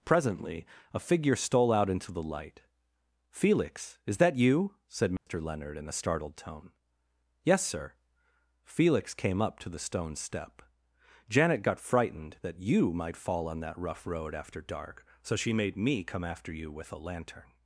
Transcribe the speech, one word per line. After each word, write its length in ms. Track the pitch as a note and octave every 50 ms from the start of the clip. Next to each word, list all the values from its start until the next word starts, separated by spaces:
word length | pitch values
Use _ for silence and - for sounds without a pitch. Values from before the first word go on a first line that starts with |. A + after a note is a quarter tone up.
| _
Presently 600 | - D#3+ F3 D#3 A#2+ F#2 D#2+ - E2 E2+ E2 - - - - - _ -
a 60 | -
figure 360 | - - F3 E3+ D3 C#3+ B2+
stole 360 | - - - - B2 B2 A#2+
out 180 | A2 G#2 G2+ G2
into 220 | F#2 F#2 - -
the 120 | E2+ E2+ D#2+
light. 380 | D#2+ D2+ D2+ D2+ D#2 _ - _ _ _ _ _ _ _ _ _ _ _ _ _ _
"Felix, 720 | _ - - G3+ G#3 B2+ D#2+ D#2 _ - - - - _ _
is 100 | - G#2
that 180 | - E3+ F3 D3
you?" 400 | B2 A#2+ B2+ C3 D#3+ G3 G3 - _ _
said 240 | _ - - A#2 F#2
Mister 280 | F#2 F#2 _ _ - E2+
Leonard 380 | D#2+ D#2 D#2 D2+ C#2+ D2 D2+
in 100 | D2+ D2+
a 100 | D2 D2
startled 380 | - - F#2 E2 D#2+ D2+ D2+ D2+
tone. 360 | - - - D#2 D2+ - F2 _ _ _ _ _ _ _ _ _ _ _ _ _ _ _
"Yes, 200 | D#3 F#3 F#3 -
sir." 300 | - - D#2 C#2+ D2 _ _ _ _ _ _ _ _ _ _ _ _ _ _ _
Felix 500 | - - - D#3+ F3 D3 G#2 - - -
came 280 | - - G2+ F#2 F#2+
up 180 | A2 F#2 - -
to 100 | - F2+
the 100 | E2+ D2+
stone 360 | - - - F#2+ E2+ D#2+ D2+
step. 460 | - - - - E2+ D2+ - _ - - _ _ _ _ _ _ _ _ _ - - _ -
"Janet 320 | G#2+ C3 D#3+ E3+ D#3 A2
got 180 | F#2+ A2+ F#2+ -
frightened 580 | - - - B2 A#2+ - - D#2+ D#2 D2+ - -
that 180 | - F2+ E2 F2
you 320 | F#2 G#2 D#3+ A3 E3+ G2
might 260 | E2 E2+ E2 E2 F2
fall 300 | - - - F2+ E2+ E2
on 120 | D#2+ D#2+ D#2+
that 160 | D#2+ D#2 E2
rough 280 | E2+ F2 E2+ D#2+ - -
road 280 | F#2 E2+ E2 D#2 D#2 D#2+
after 240 | D2+ D2 - - E2
dark, 460 | D2 - E2+ D2 D2+ - - - - _ - _ _
so 120 | - A#2
she 180 | G#2 - A#2 A2
made 240 | A2 G#2 G2 E2+
me 260 | G2 G#2 C3+ D3 A#2+ A2+
come 200 | - - F#2+ F2
after 280 | E2+ E2 - - -
you 200 | E2 D#2+ D#2+ D#2
with 200 | D2 D2+ D#2+ -
a 60 | -
lantern. 560 | D2 D#2 E2+ F2 E2+ D#2+ - - - - - _ _ _